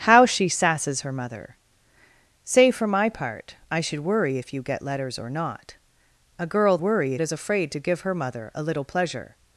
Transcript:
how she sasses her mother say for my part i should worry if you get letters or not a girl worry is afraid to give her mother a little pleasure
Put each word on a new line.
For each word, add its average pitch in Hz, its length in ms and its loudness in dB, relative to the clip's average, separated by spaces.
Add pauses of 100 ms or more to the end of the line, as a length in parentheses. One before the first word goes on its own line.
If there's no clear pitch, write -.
how 240 200 10
she 196 240 0
sasses 156 520 0
her 139 100 -8
mother 123 460 -10 (840)
say 254 280 6
for 226 160 -2
my 202 200 2
part 123 500 -8 (120)
i 165 120 -2
should 156 180 -6
worry 156 400 0
if - 120 -12
you 135 120 -6
get 131 180 -4
letters 135 380 -6
or 113 100 -10
not 147 460 -8 (640)
a 170 80 -6
girl 202 320 4
worry 160 440 0
is 160 120 -2
afraid 170 400 -4
to 147 80 -6
give 175 220 -2
her 190 120 -4
mother 127 400 -6
a 156 80 -6
little 151 220 -4
pleasure 160 540 -6 (180)